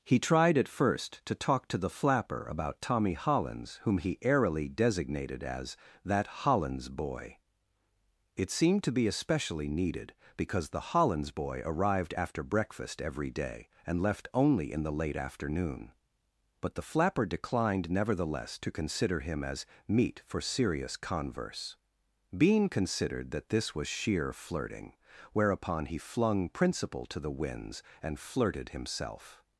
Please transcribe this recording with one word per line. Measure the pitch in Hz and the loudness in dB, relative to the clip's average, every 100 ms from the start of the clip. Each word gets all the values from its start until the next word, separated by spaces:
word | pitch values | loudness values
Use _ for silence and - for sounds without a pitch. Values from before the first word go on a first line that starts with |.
He | - 127 | 4 4
tried | - 160 170 147 | 6 6 8 6
at | - | 2
first | - 131 73 - - | 4 4 4 -4 -12
to | - | -6
talk | 107 - 131 _ | -2 2 0 _
to | 101 | -2
the | 90 | -2
flapper | - 147 127 - 58 | 0 2 2 0 -6
about | 58 78 76 - | -4 -2 -2 -4
Tommy | - 120 104 | 0 2 2
Hollins, | 82 - 139 69 57 60 - | 2 2 2 0 -6 -12 -4
whom | 117 95 | 2 2
he | 92 - | 2 0
airily | 120 143 107 78 71 | 2 4 4 2 -2
designated | 69 117 90 67 71 67 65 | 2 2 2 -2 -4 -4 -6
as | 65 64 67 - - - | -6 -6 -8 -12 -20 -14
"that | 90 101 104 | 0 0 0
Hollins | - 147 120 71 65 64 | 0 2 4 2 -2 -6
boy". | 67 73 62 60 - _ _ _ _ _ _ _ _ _ | -6 -4 -6 -10 -18 _ _ _ _ _ _ _ _ _
It | - 95 | -4 -4
seemed | - 165 202 | 2 4 4
to | 160 | 2
be | 123 | 2
especially | 107 - - 156 - 80 73 | 2 0 -2 -2 0 -4 -2
needed, | 78 90 - - _ - - | 0 0 -2 -10 _ -18 -6
because | 85 98 76 | -2 -2 -2
the | 80 - | -8 0
Hollins | 175 156 78 73 | 2 4 2 -2
boy | - 69 65 | -4 -4 -4
arrived | 58 80 101 98 85 | -4 0 2 2 0
after | - 90 - | -4 -4 -4
breakfast | 67 104 107 - 62 - | 0 0 0 -6 -10 -6
every | 76 67 69 | -6 -4 -4
day | 64 67 57 - _ - | -2 -4 -6 -16 _ -4
and | 87 | 0
left | 101 101 - | 0 -2 -2
only | 123 147 120 73 | 2 4 4 0
in | 76 | -2
the | 78 | -2
late | 76 78 71 | -2 -2 -2
afternoon. | 67 - 71 80 87 62 58 _ _ _ _ _ _ _ | -6 -6 -4 0 -2 -4 -12 _ _ _ _ _ _ _
But | 90 - | -6 -4
the | - | -2
flapper | 156 180 - 98 | 2 2 2 0
declined | 85 - 123 113 98 82 | -2 -2 2 2 2 2
nevertheless | 92 104 90 82 73 57 - | 2 2 0 0 -2 -6 -8
to | - | -6
consider | - 78 - 113 85 | -4 -4 -2 0 0
him | 73 76 | -2 -4
as | 67 67 - - - | -4 -6 -10 -16 0
meat | 110 98 - | 2 2 0
for | - 90 | -6 -6
serious | - - 113 73 65 - | -4 0 0 0 -4 -8
converse. | - 85 69 60 53 - - - _ _ _ _ _ 90 | -4 -4 -4 -6 -10 -10 -14 -14 _ _ _ _ _ 4
Bean | 175 214 202 | 6 6 4
considered | - 92 - 80 64 64 | 2 0 0 -2 -2 -4
that | 76 - | -6 0
this | 110 - | 0 0
was | 78 73 | -6 -6
sheer | - - 92 67 | -4 0 0 0
flirting, | - - 80 57 52 52 _ _ - - | -6 -6 -6 -6 -8 -14 _ _ -20 -4
whereupon | 107 104 92 - 80 76 | 2 2 2 -2 -2 -2
he | 80 | -6
flung | - - 113 101 87 | -4 0 2 2 0
principle | - 185 170 - 67 62 | 2 2 2 -4 -6 -8
to | - | -6
the | 76 | -6
winds | 69 73 60 53 55 - - | -2 -4 -4 -10 -12 -16 -8
and | 78 73 | -6 -6
flirted | - 131 110 73 62 | -4 2 2 2 -6
himself. | 65 62 - 58 53 - - _ | -8 -6 -6 -8 -8 -18 -20 _